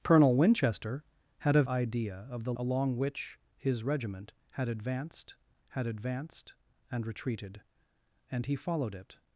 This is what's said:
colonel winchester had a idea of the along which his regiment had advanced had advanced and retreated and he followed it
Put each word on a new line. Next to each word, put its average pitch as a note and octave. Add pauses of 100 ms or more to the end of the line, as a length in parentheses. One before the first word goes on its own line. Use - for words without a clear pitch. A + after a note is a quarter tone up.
colonel D3+
winchester C3+ (360)
had C#3+
a D3
idea A#2
of B2
the B2
along B2+
which - (180)
his A#2+
regiment A2+ (200)
had B2+
advanced B2+ (340)
had B2+
advanced B2 (360)
and A#2
retreated G#2+ (680)
and C#3
he C#3
followed C3+
it - (180)